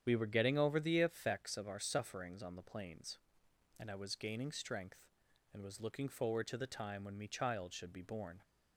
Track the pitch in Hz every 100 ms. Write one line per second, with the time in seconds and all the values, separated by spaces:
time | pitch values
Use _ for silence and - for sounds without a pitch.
0 | - 117 110 113 120 143 147 156 156 165
1 | 170 - - 98 - - 101 98 - 139
2 | - 98 90 92 92 90 90 110 90 80
3 | - - _ _ _ _ _ - 110 98
4 | 98 - 107 110 139 - - 110 92 -
5 | - _ _ _ _ 107 98 98 110 -
6 | 139 - 117 113 113 120 131 - 104 101
7 | 101 101 104 - 131 110 90 - 90 90
8 | 90 110 92 90 - _ _